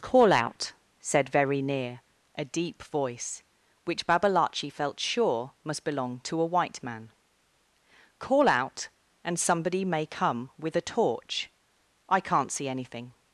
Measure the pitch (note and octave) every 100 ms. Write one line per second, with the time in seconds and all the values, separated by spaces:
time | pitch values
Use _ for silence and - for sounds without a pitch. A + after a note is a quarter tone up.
0 | - B3+ A3 C#3 A#2 - - - _ _
1 | - D3+ C3 D3 C#3 C#3 C3+ C#3 B2 B2
2 | _ _ _ - D3 E3 F3 - - D3
3 | C3+ A#2+ - - _ _ _ _ - E3
4 | - E3+ G3+ F#3 D3+ - D3 - D3 -
5 | - - G#3+ A#2 B2+ _ D3+ D3 - C#3+
6 | B2+ B2 - E3 E3 F3 D#3+ - C3 A2+
7 | A2 _ _ _ _ _ _ _ _ -
8 | _ _ - C4+ B3 B2+ C3 - - _
9 | _ _ E3+ E3+ - E3+ E3 F#3 F#3+ D#3+
10 | D#3 - F3+ A#2+ B2+ - D#3+ E3+ - -
11 | F3+ A2+ - - - _ _ _ _ _
12 | - F#3 - E3 B2+ - C#3 C3 B2 A#2
13 | B2 _ _